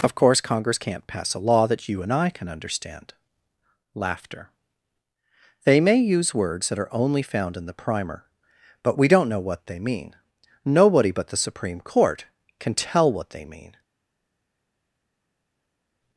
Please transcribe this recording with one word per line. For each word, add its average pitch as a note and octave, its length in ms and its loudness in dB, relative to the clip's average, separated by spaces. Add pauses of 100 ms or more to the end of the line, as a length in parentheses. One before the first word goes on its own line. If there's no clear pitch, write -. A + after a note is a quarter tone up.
Of - 140 -2
course C3 260 4
Congress A2+ 380 -2
can't - 280 -8
pass - 280 -8
a - 40 -8
law A2+ 280 4
that A2+ 200 -2
you G2 140 -4
and F#2 100 -6
I E3+ 200 0
can - 160 -12
understand. D#2+ 640 -12 (800)
(Laughter). - 560 -8 (1120)
They C#3+ 160 6
may G3 180 4
use F#3 360 0
words F2+ 360 -2
that G#2 100 -2
are - 120 -4
only C#3 300 0
found F#2 340 -4
in E2+ 120 -8
the F2 60 -12
primer, G2+ 540 -6 (540)
but B2 160 0
we C#3+ 100 4
don't F3+ 220 6
know G#2+ 100 -2
what F2+ 280 -6
they F2+ 100 -10
mean. G2 380 -8 (500)
Nobody D3 460 4
but F2+ 160 -4
the - 100 -8
Supreme - 440 -6
Court B2 440 0 (320)
can - 160 -4
tell D#3 400 2
what E2+ 160 -8
they D#2 160 -16
mean. D#2 320 -20 (2500)